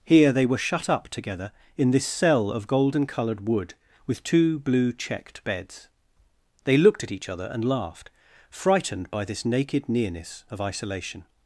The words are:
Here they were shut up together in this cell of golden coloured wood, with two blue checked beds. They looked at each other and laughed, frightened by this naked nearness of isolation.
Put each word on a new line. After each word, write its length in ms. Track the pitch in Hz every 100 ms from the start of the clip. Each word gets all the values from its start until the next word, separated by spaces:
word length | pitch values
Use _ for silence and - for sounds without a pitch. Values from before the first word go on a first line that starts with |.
Here 280 | - 165 147
they 140 | 127
were 120 | 127 127
shut 320 | - 170 -
up 200 | 151 -
together 420 | - - 92 95 _ _ -
in 140 | 131
this 140 | 135
cell 440 | - - 175 139 101
of 180 | 117 101
golden 400 | 135 139 147 139
coloured 420 | - 113 101 101
wood, 260 | 113 87 - _ _ -
with 160 | 120
two 360 | - 170 165 156
blue 320 | 139 127 123
checked 520 | 120 - 117 - -
beds. 460 | - 92 87 - - _ _ _ _ _ _ _
They 120 | - 135
looked 260 | 190 208
at 80 | 113
each 180 | 98 -
other 200 | 87 95
and 180 | 117 117
laughed, 420 | 135 85 - - _ _ _ _
frightened 600 | - 190 190 - 95 90
by 140 | 107
this 200 | 101 104
naked 440 | 120 123 139 143 -
nearness 560 | 117 104 85 82 - _
of 100 | 101
isolation. 680 | 101 - 107 98 - - - _